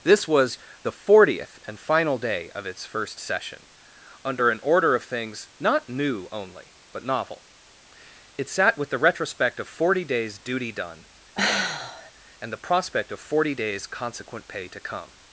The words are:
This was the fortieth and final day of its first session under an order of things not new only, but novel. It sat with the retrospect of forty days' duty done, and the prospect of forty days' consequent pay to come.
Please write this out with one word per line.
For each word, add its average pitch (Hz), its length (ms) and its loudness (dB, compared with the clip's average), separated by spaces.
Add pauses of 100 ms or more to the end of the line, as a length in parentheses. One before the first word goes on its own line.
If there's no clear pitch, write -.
This 202 240 6
was 135 300 4 (240)
the 117 100 -4
fortieth 196 760 6
and 107 120 -12
final 156 400 2
day 101 380 -4
of 98 100 -8
its 92 200 -10
first - 340 -8
session - 480 -8 (560)
under 127 260 2
an 110 120 0
order 151 340 4
of 117 80 -2
things 113 460 -8 (100)
not 240 280 0
new 123 420 -4
only, 92 440 -12 (180)
but - 140 -10
novel. 123 380 -4 (920)
It 135 120 -6
sat 196 280 2
with 143 120 -4
the 131 80 -2
retrospect 139 640 0
of 104 80 -8
forty 185 360 0
days' 113 340 -2
duty 123 360 -6
done, 85 320 -10 (1300)
and 113 140 -8
the 107 40 -8
prospect 175 540 0
of 101 80 -10
forty 151 340 0
days' 107 320 -4
consequent - 600 -10
pay 92 220 -10
to 98 100 -16
come. 90 340 -12 (180)